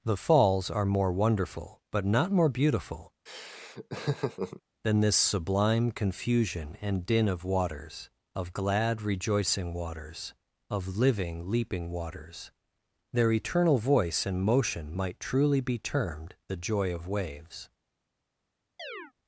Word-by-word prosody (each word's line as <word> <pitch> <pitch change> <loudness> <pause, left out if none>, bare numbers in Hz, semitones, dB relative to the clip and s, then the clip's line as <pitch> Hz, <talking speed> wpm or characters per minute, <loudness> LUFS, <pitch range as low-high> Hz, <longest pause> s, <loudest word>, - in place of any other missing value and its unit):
The 110 -3 0
Falls 95 - +4
are 105 -2 -1
more 100 -1 +2
wonderful, 100 0 -1
but 105 -2 -1
not 130 - +2
more 170 -5 +5
beautiful, 145 +3 -1 1.7
than 110 -1 +2
this 105 -1 +4
sublime 105 +5 +3
confusion 95 -5 -1
and 95 -3 -3
din 115 0 +3
of 90 -2 -3
waters 90 -6 -3 0.2
"Of 90 -2 -6
glad 105 +4 0
rejoicing 100 -3 0
waters, 80 -2 -8 0.3
Of 95 -2 -4
living 95 -9 0
leaping 100 -7 -2
waters." 85 -1 -9 0.6
Their 120 -2 +3
eternal 150 +7 +3
voice 115 - +2
and 95 -1 -2
motion 95 - 0
might 95 -1 -4
truly 140 +1 +2
be 125 -2 -2
termed 80 -5 -4
the 95 - -4
"joy 95 0 -2
of 85 +1 -10
waves." 85 -6 -6
100 Hz, 120 wpm, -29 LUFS, 90-115 Hz, 1.7 s, more